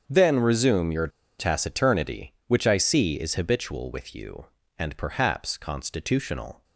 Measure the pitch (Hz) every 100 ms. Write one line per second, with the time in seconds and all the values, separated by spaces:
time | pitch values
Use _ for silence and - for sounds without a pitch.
0 | _ 147 175 135 117 117 131 98 82 80
1 | 78 _ _ - - 80 - - 131 98
2 | 69 101 78 _ _ 120 117 98 - 160
3 | 92 73 - - 85 120 - 62 62 62
4 | - - 50 50 - _ _ - 82 -
5 | 78 - 123 67 - - - 71 - 78
6 | - 131 - 65 53 - _